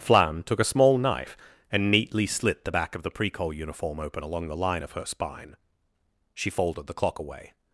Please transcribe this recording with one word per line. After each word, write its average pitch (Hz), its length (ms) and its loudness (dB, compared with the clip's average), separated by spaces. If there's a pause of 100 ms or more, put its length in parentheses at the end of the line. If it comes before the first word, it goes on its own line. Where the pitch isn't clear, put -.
Flam 85 400 6
took - 180 -2
a 113 40 2
small 135 340 6
knife 120 400 -2 (340)
and 101 200 2
neatly 104 340 4
slit - 400 0
the 95 60 -2
back 85 260 -2
of 82 80 -8
the 85 80 -4
Precol 92 420 -4
uniform 76 460 -6
open 73 240 -8
along 82 260 -6
the 76 80 -6
line 87 280 0
of 73 100 -10
her - 140 -8
spine. - 500 -8 (800)
She - 160 -4
folded 85 380 -2
the - 60 -10
clock - 240 -2
away. 69 360 -12 (200)